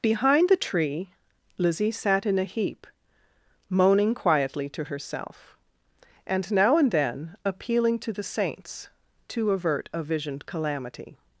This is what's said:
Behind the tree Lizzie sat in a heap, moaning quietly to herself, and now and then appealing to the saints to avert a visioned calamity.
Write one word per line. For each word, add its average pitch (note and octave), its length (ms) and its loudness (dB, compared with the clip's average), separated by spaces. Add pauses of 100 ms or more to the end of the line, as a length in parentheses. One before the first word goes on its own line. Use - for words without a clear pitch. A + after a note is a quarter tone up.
Behind C4+ 480 4
the F#4 80 6
tree D#3+ 540 -2 (480)
Lizzie F3+ 320 2
sat G3 340 0
in G3 140 2
a F#3 40 0
heap, F#3 440 -4 (800)
moaning G3 460 4
quietly C#3+ 540 0
to D3 160 -6
herself, - 720 -10 (720)
and F#3+ 260 -2
now G#3+ 260 6
and D4+ 120 4
then D3+ 460 -2 (100)
appealing A#3 540 0
to A#3 120 -6
the G3+ 120 -6
saints - 680 -6 (380)
to A3 240 0
avert E3+ 420 0
a E3 80 -4
visioned D3 460 -4
calamity. D3 680 -6 (240)